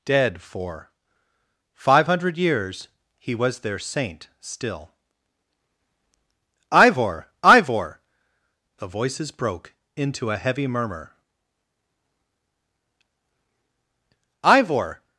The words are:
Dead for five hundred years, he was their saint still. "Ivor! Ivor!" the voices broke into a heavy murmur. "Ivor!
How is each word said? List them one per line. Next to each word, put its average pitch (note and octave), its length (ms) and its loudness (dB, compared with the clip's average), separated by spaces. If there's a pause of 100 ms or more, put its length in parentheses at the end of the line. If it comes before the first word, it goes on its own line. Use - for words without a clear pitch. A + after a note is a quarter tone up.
Dead B2+ 360 0
for F2+ 500 -10 (800)
five D3 340 4
hundred F3 320 -2
years, B2 500 -4 (300)
he B2 180 -6
was B2 240 -2
their G2+ 180 -6
saint F#2+ 520 -8 (100)
still. F2 520 -10 (1800)
"Ivor! C#3 560 4 (160)
Ivor!" C3+ 560 4 (760)
the G2+ 100 -10
voices B2+ 440 -6
broke G2 420 -8 (220)
into C#3 340 -4
a G#2 80 -4
heavy C3 300 -4
murmur. A2+ 480 -6 (3250)
"Ivor! D#3 600 2 (160)